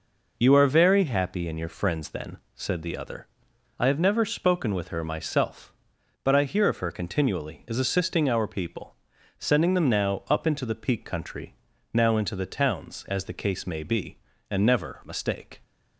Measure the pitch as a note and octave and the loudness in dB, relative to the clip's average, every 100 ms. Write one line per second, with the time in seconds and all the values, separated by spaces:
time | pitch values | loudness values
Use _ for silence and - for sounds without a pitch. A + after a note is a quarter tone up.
0 | _ _ _ _ B2 C#3 C#3+ D3 F3+ G3 | _ _ _ _ 6 6 6 6 6 4
1 | D#3+ G#2 F#2 F2+ E2+ D#2+ E2 - G2 D#2+ | 2 0 0 -2 -4 -2 -4 0 0 0
2 | D2+ - - F#2 _ - - F2 E2 C#2 | -4 -8 -10 -12 _ -10 -4 -4 -4 -6
3 | C#2 - - _ _ _ _ _ B2 C#3+ | -8 -12 -14 _ _ _ _ _ 0 2
4 | F#3 G#3+ A3 - F3+ F3+ A2+ F#2 E2 E2+ | 0 0 -2 0 0 2 0 -2 -2 -4
5 | D#2+ D#2+ - C#3+ - - - _ _ _ | -4 -6 -2 0 0 -6 -20 _ _ _
6 | _ _ C3+ C#3 C#3+ G3+ G3 A2 F2 - | _ _ 2 2 2 2 0 0 -6 -4
7 | F2 - C#3 F2+ D2+ - - A#2 C3 F3+ | -4 0 2 0 -4 -12 -6 -2 0 0
8 | E3+ E3+ D3 A#2 G#2+ - F2 - - _ | 0 0 2 0 0 -2 -4 -6 -16 _
9 | _ _ _ _ - D3+ E3+ F#3 D3+ G#2 | _ _ _ _ 0 2 4 4 4 2
10 | G2 G2 - D3 D#3+ D3+ A2+ G#2+ - A2+ | 2 -2 0 0 0 -2 -4 -4 -2 -2
11 | - E2+ - - - _ _ _ _ A#2 | -2 -6 -6 -10 -12 _ _ _ _ 2
12 | A2+ A2 G#2 F#2+ F#2+ - C#3 E2+ - - | 4 2 0 -4 -6 -2 -2 -2 -8 -16
13 | - G2 - F#2 G#2 F#2 - D#2+ D#2+ A2+ | -6 -6 -6 -4 -4 -4 -4 -6 -2 -4
14 | E2 - _ _ _ G2 G#2+ B2 D2 - | -4 -14 _ _ _ 0 2 2 -2 -12
15 | - - - - - - _ _ _ | -12 -6 -6 -6 -12 -20 _ _ _